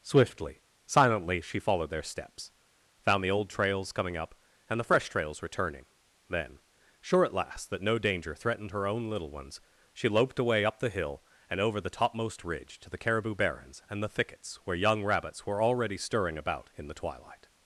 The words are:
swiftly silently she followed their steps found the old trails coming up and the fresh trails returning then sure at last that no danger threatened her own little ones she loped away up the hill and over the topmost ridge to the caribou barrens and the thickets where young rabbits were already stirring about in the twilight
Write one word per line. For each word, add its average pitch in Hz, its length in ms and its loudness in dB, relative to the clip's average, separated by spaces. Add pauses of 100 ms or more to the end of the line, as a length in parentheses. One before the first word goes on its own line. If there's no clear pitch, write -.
swiftly 98 580 4 (260)
silently 101 540 4
she - 180 -6
followed 85 320 0
their 80 100 -4
steps - 500 -12 (500)
found 98 220 2
the 92 60 2
old 101 220 0
trails 98 400 -2
coming 90 260 -4
up 80 160 -6 (340)
and 113 120 -2
the 120 100 -6
fresh 156 180 4
trails 78 360 -4
returning 80 420 -4 (420)
then 78 300 -4 (440)
sure 180 220 4
at 107 120 0
last - 340 -4
that 90 140 -6
no 110 160 2
danger 92 340 -2
threatened 107 380 -4
her 98 160 -2
own 110 240 -2
little 87 180 -4
ones 71 320 -14 (320)
she - 160 0
loped 117 300 4
away 113 260 4
up 107 140 0
the 127 100 -2
hill 80 320 -4 (300)
and 92 80 -2
over 104 200 2
the 90 100 -4
topmost 113 540 -2
ridge 82 360 -6
to - 100 -20
the 90 80 -10
caribou 110 380 0
barrens 85 560 -2
and 101 100 -4
the 104 80 -2
thickets - 540 -6
where 92 120 -2
young 104 280 2
rabbits 92 420 -2
were 101 160 0
already 113 360 2
stirring 90 400 -2
about 76 380 -4
in 76 120 -12
the 76 80 -10
twilight - 520 -10 (180)